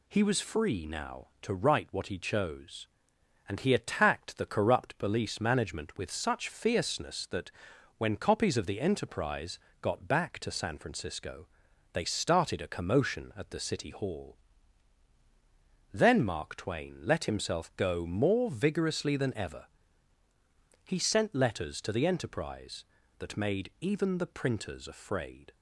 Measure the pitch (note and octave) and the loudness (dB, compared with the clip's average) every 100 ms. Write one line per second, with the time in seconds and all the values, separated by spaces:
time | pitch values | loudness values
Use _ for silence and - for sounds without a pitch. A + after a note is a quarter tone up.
0 | _ G3+ G#3 G3 - G#3+ A3 G2+ D#2 D#2+ | _ 4 4 4 0 0 2 0 -2 -6
1 | C2+ B1+ - _ - F#2 B2 C#3 E2+ F#2+ | -6 -12 -16 _ -6 2 4 4 2 -6
2 | - F#2 - G#2+ F2+ C#2 C#2 - - _ | -4 -6 -2 0 0 -4 -12 -16 -18 _
3 | _ _ _ _ - G2+ C3 A#2+ - - | _ _ _ _ -8 -2 4 4 2 4
4 | G#3 - - - - - G#2 B2 - - | 4 4 -6 -8 -2 2 6 4 2 -6
5 | G#2 A2+ A2 - G#2+ B2+ G2+ E2 D2 - | 0 0 0 -2 2 2 2 -4 -10 -8
6 | F2+ - - A#3+ - - A3 A#3 - - | -8 -4 -2 -2 -6 -2 0 2 0 -6
7 | - - - F#2 - - - - - _ | -8 -10 -6 -6 -6 -18 -20 -20 -20 _
8 | A2 G#2 - G#3+ G#3+ A#2+ F#2+ G2+ D#3 G#3 | 0 2 4 4 4 2 0 0 0 0
9 | - - D#2 C#2+ E2 - _ _ G2 F2 | -2 -4 -2 -4 -6 -10 _ _ -2 -2
10 | F2 D3 E3 - - - F2 D2+ E2 F2 | 0 0 0 -8 -8 -6 -6 -6 -10 -8
11 | - - D2 C2+ - _ _ _ _ F#2 | -8 -8 -10 -12 -18 _ _ _ _ -4
12 | E2+ - - F3+ D#3+ F#2+ - - F2 C3+ | -2 -2 2 2 2 -4 -6 -4 4 4
13 | - - C2 C#2 - D2+ - - D#2+ - | 4 -4 -10 -12 -10 -8 -4 -6 -6 -6
14 | G2+ D2+ C2+ - _ _ _ _ _ _ | -6 -6 -12 -20 _ _ _ _ _ _
15 | _ _ _ _ _ _ _ _ _ G2 | _ _ _ _ _ _ _ _ _ 6
16 | G#3 B3+ G#2+ D#2+ D#2 - - E2 C#2+ C#2 | 6 8 4 0 -6 -8 -6 -6 -8 -8
17 | G#2+ D#3+ - G#2 - F2 - - F#2+ F2 | 0 2 2 -2 0 -2 -4 0 0 2
18 | E2+ F2+ D3+ A3+ A#3+ A#2 D3 D#3 D#3+ - | -2 2 4 4 2 2 0 2 -2 0
19 | D3 C#3+ C3+ A2 F2 B1 - _ _ _ | -2 0 0 -2 -6 -8 -18 _ _ _
20 | _ _ _ _ _ _ _ _ - F3+ | _ _ _ _ _ _ _ _ -6 -2
21 | - A3 A3 C3 B2+ - D#2 C#2+ - G#2+ | 2 2 2 2 2 2 -8 -6 -2 2
22 | D#3+ F3+ - - D2 C2 C2 - - _ | 2 2 -2 -6 -6 -8 -12 -16 -18 _
23 | _ _ F2+ - G#2 G2 F#2 _ F3+ G3+ | _ _ -8 -2 0 -2 -4 _ -4 0
24 | G3 F3+ F3 - C3+ A2 - C2 C2+ - | 0 0 -4 -2 -2 -2 -4 -10 -14 -16
25 | - G2 C2+ B1+ C#2 _ | -6 -4 -4 -12 -20 _